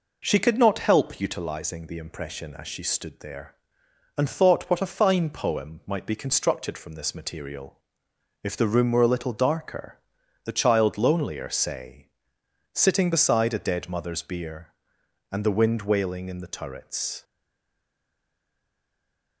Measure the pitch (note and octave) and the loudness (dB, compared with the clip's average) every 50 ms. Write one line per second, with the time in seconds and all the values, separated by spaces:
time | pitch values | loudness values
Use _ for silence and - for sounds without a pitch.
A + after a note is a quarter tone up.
0 | _ _ _ _ - - - G3+ - B3 G#3+ A#3 B3 A3 G#3 - - - F#3+ D#3 | _ _ _ _ -2 2 2 4 4 2 4 6 4 4 4 4 4 6 6 6
1 | - - - - G2 F2 - - F2 D#2+ D#2 D#2 D#2 - E2+ E2+ E2 D#2 E2+ E2 | 6 2 -4 -6 -4 -4 -4 -4 -4 -4 -4 -6 -6 -8 -8 -10 -8 -8 -8 -8
2 | D#2+ D#2+ - - E2+ D#2 - - E2 D2+ C#2+ - D#2 - - - - - - - | -8 -10 -8 -8 -8 -8 -8 -10 -10 -10 -10 -12 -12 -12 -10 -8 -6 -4 -4 -4
3 | - D#2+ C#2 _ - D2+ C#2 C#2 C#2+ - _ _ _ _ _ _ _ _ _ _ | -6 -10 -12 _ -12 -12 -10 -10 -12 -14 _ _ _ _ _ _ _ _ _ _
4 | _ _ _ - D3 C#3+ - - F#3+ F#3 F3 - - - F3+ - G3 - - - | _ _ _ -2 -2 -2 2 4 6 6 6 4 2 -2 -2 -2 -2 -6 0 2
5 | A3 F#3+ F#3+ F3+ E3+ D3+ - - - F2+ D#2 C#2+ C2+ D2+ D#2+ E2 _ - G2 G2 | 4 4 4 2 0 -2 -4 -4 -4 -2 -2 -2 -6 -10 -14 -14 _ -6 -6 -4
6 | - - A2 - - C3+ - - - - - - - - F2+ - - E2+ D#2 D#2 | -2 -4 -4 -4 -2 -2 -2 2 2 2 0 0 -4 -8 -8 -8 -14 -12 -12 -8
7 | D2 - - E2+ D#2 - - D#2+ C#2+ C#2 C#2+ C#2 C#2 C#2 _ _ _ _ _ _ | -8 -8 -8 -8 -10 -8 -8 -8 -8 -8 -8 -10 -12 -14 _ _ _ _ _ _
8 | _ _ _ _ _ _ _ _ - G#2 - - A#2+ G#2 G#2+ A#2+ B2 A#2+ A#2+ A#2+ | _ _ _ _ _ _ _ _ -8 -8 0 0 2 4 6 4 4 4 4 4
9 | A#2+ A#2 B2 B2 - C3 A2 G#2 B2+ C#3 D#3+ E3 - - - - - - - _ | 4 4 4 2 0 -6 -2 0 0 0 0 -2 -6 -10 -12 -12 -12 -12 -20 _
10 | _ _ _ _ _ _ _ _ _ - - - - B2+ A2+ A2+ A2 G#2+ - G#2 | _ _ _ _ _ _ _ _ _ -6 -4 2 4 4 6 6 4 4 4 4
11 | A2 C3+ E3 E3+ D3 F#2+ D#2 C#2 C2 B1+ - - - E2 D2 B1+ B1+ B1+ C2+ D2 | 4 4 4 4 0 -2 -4 -6 -6 -6 -4 -4 -4 -4 -4 -8 -10 -14 -16 -20
12 | _ _ _ _ _ _ _ _ _ _ _ _ _ _ _ - - F#3+ F3 - | _ _ _ _ _ _ _ _ _ _ _ _ _ _ _ 2 2 2 4 2
13 | F#3 F3 E3+ - - - B2 A2+ A2+ A#2 A2+ G#2 - G2 F2+ F2 - - F2+ F2 | 0 2 2 2 2 2 4 2 2 2 0 0 0 0 -2 -2 -2 -4 -6 -4
14 | E2 F2 E2+ - - - F2+ F2 E2+ D#2+ D#2+ D#2 E2 _ _ _ _ _ _ _ | -4 -4 -6 -6 -8 -8 -8 -6 -6 -8 -10 -12 -16 _ _ _ _ _ _ _
15 | _ _ _ _ _ _ G2 G#2 G#2 A2 F#2+ G2+ A2+ A2 A#2 A2 G2+ G2+ G#2 G2+ | _ _ _ _ _ _ -6 0 0 2 4 4 2 2 2 -2 0 2 2 2
16 | G2 F#2 F2+ F2+ F#2 F#2 F2+ F2+ F2+ - - - D#2 C#2 C2 C2 _ _ - - | 2 -2 -4 -6 -6 -8 -8 -8 -8 -10 -10 -10 -8 -10 -10 -12 _ _ -10 -8
17 | - - - - _ _ _ _ _ _ _ _ _ _ _ _ _ _ _ _ | -8 -8 -10 -12 _ _ _ _ _ _ _ _ _ _ _ _ _ _ _ _
18 | _ _ _ _ _ _ _ _ _ _ _ _ _ _ _ _ _ _ _ _ | _ _ _ _ _ _ _ _ _ _ _ _ _ _ _ _ _ _ _ _
19 | _ _ _ _ _ _ _ _ | _ _ _ _ _ _ _ _